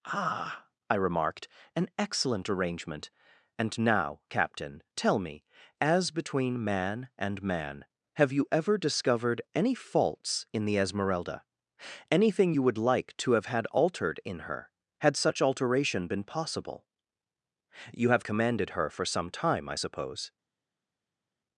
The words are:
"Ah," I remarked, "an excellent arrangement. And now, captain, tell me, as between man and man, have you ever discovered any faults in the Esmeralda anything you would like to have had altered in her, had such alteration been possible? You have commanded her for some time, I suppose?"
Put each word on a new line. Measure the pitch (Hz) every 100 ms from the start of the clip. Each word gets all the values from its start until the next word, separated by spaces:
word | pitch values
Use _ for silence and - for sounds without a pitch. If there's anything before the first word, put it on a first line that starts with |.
"Ah," | - 202 175 104 82 - _ _ _
I |
remarked, | 107 92 85 80 - - - -
"an | - 180 -
excellent | 208 - 135 107 90
arrangement. | 92 90 85 - 76 - _ _ _ _ -
And | 113 -
now, | 117 104 73 73 _
captain, | - 82 - 73 76 _
tell | - 226 127
me, | 85 73 _ _ - _
as | 143 180 175
between | 160 147 139 127 123
man | 104 98 92 110 131 -
and | 101 98
man, | 98 87 73 71 - _ _
have | - 143
you | 139 -
ever | 160 160 208
discovered | 151 - 139 120 120 117 -
any | - 226
faults | 247 - 160 92 - - - -
in | 110
the | 104 104
Esmeralda | 95 98 98 90 85 - _ _ _ _ - - -
anything | 165 220 190 185
you | 147
would | 127 110
like | 117 120 -
to | - -
have | 117
had | - 117 107
altered | - 170 - 87 71
in | - 85
her, | 82 67 - _ _ _
had | 151
such | 139 156 -
alteration | 139 127 127 127 143 101 87
been | 101
possible? | 101 156 160 101 - - _ _ _ _ _ _ _ _ _ - -
You | - 117
have | 120
commanded | - 107 117 117 92
her | 92 76
for | -
some | 90 98 87
time, | - 165 113 71
I |
suppose?" | 71 - - 67 67 - _ _ _ _ _ _ _ _ _ _ _ _